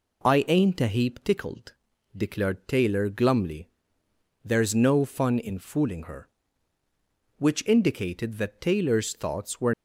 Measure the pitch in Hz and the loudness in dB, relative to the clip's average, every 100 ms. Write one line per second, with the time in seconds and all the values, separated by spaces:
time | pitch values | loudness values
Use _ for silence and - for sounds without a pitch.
0 | _ _ 127 143 - 175 196 180 117 110 | _ _ 2 2 4 2 2 2 0 0
1 | 123 - - 196 90 - - _ _ _ | -2 -2 -4 -2 -4 -12 -18 _ _ _
2 | _ 98 101 - 98 92 - 131 117 101 | _ -6 -6 -2 -4 -4 -2 0 2 0
3 | 101 101 123 127 90 78 - _ _ _ | -2 2 2 2 -2 -8 -14 _ _ _
4 | _ _ _ _ 107 113 110 110 127 143 | _ _ _ _ -2 0 2 4 4 4
5 | 139 - 131 120 - 95 - 147 143 85 | 0 -2 -2 -2 -4 -10 -6 -2 -2 -4
6 | 78 69 - _ _ _ _ _ _ _ | -12 -16 -18 _ _ _ _ _ _ _
7 | _ _ _ _ 147 151 - 233 175 - | _ _ _ _ 0 0 2 4 4 -2
8 | 92 87 113 107 104 _ 170 202 160 110 | -6 -4 -6 -4 -6 _ -2 0 2 0
9 | - - 87 80 - - 123 113 | 0 -6 -6 -6 -8 -4 -2 0